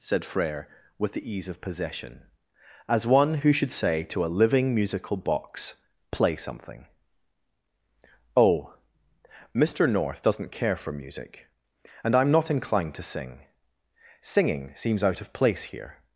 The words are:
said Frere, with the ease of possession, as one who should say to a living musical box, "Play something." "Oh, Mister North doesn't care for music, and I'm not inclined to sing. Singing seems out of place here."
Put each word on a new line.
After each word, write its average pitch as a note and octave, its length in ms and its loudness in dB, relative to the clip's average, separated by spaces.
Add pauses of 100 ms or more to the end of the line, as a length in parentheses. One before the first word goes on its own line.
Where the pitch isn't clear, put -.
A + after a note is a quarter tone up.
said F#2 240 -2
Frere, D#2 420 -4 (300)
with G2+ 160 -2
the - 180 -6
ease F#2+ 160 -4
of F2+ 140 -10
possession, D#2+ 600 -8 (680)
as A2+ 180 2
one C#3+ 360 6
who D3 100 4
should C#3 200 0
say E2+ 320 0
to F2+ 200 -2
a E2+ 100 -2
living B2+ 380 4
musical G2+ 440 -2
box, - 580 -4 (380)
"Play E2+ 240 0
something." A1+ 500 -10 (1500)
"Oh, F#2 380 4 (760)
Mister D3+ 360 2
North E2 340 -2
doesn't - 380 0
care G#2 160 0
for - 160 -8
music, C#2 560 -12 (560)
and A#2 100 2
I'm C3 160 4
not D#3 200 2
inclined G2+ 460 -2
to - 160 -2
sing. B1+ 340 -8 (720)
Singing D2+ 540 0
seems A2 280 -2
out F#2+ 200 0
of - 100 -16
place A2+ 300 2 (100)
here." G#1+ 240 -14 (180)